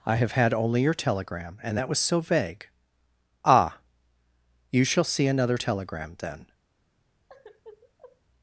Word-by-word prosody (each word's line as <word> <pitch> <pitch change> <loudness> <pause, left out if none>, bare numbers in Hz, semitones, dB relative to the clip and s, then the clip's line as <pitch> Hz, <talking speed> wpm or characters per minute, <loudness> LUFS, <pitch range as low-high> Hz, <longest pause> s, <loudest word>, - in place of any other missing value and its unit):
I 110 - +1
have 115 -1 0
had 120 -4 +3
only 115 +3 +1
your 155 +4 +3
telegram, 95 - -5
and 115 -2 -5
that 130 - -3
was 155 - -1
so 170 -1 +3
vague.' 165 - -2 0.8
"Ah! - - +5 0.9
You 125 - +4
shall 170 +5 +2
see 145 -4 +1
another 125 -2 +1
telegram 85 -7 -6
then. - - -11
120 Hz, 130 wpm, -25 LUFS, 100-135 Hz, 0.9 s, Ah